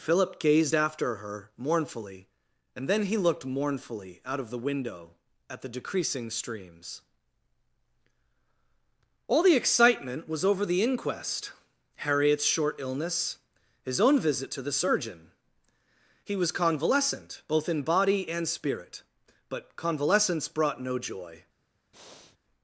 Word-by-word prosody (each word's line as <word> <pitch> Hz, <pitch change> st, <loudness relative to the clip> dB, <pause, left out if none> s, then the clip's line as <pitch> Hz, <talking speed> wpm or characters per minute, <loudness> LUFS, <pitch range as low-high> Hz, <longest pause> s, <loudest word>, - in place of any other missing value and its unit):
Philip 185 Hz, +3 st, +1 dB
gazed 155 Hz, 0 st, +4 dB
after 155 Hz, -5 st, +1 dB
her 105 Hz, 0 st, -11 dB
mournfully, 120 Hz, -, -3 dB, 0.4 s
and 130 Hz, +2 st, -8 dB
then 205 Hz, 0 st, +2 dB
he 220 Hz, +3 st, 0 dB
looked 170 Hz, -9 st, +1 dB
mournfully 130 Hz, -9 st, -5 dB
out 135 Hz, +2 st, -4 dB
of 125 Hz, -5 st, -7 dB
the 120 Hz, +1 st, -7 dB
window 120 Hz, -12 st, -5 dB, 0.3 s
at -, -, -11 dB
the -, -, -8 dB
decreasing 130 Hz, -, -3 dB
streams. 95 Hz, -7 st, -7 dB, 2.3 s
All 295 Hz, +8 st, +4 dB
the 355 Hz, -7 st, +8 dB
excitement 200 Hz, -, +4 dB
was 160 Hz, +3 st, -2 dB
over 200 Hz, +1 st, +3 dB
the 180 Hz, 0 st, +1 dB
inquest, 250 Hz, +3 st, -2 dB, 0.5 s
Harriet's 145 Hz, 0 st, +2 dB
short 150 Hz, -2 st, +2 dB
illness, 165 Hz, +6 st, -2 dB, 0.4 s
his 130 Hz, 0 st, -2 dB
own 265 Hz, +4 st, +6 dB
visit 140 Hz, -3 st, -1 dB
to 135 Hz, -, -4 dB
the 145 Hz, +2 st, -5 dB
surgeon. 110 Hz, -11 st, -1 dB, 0.9 s
He 205 Hz, -, -4 dB
was 180 Hz, -2 st, +1 dB
convalescent, 175 Hz, -, +1 dB
both 155 Hz, 0 st, +1 dB
in 165 Hz, -4 st, 0 dB
body 190 Hz, +5 st, +2 dB
and 170 Hz, 0 st, -3 dB
spirit, -, -, -4 dB, 0.5 s
but -, -, -9 dB
convalescence 170 Hz, +2 st, +2 dB
brought 150 Hz, -4 st, -1 dB
no 125 Hz, 0 st, -3 dB
joy. 90 Hz, -9 st, -9 dB
150 Hz, 125 wpm, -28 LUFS, 125-175 Hz, 2.3 s, the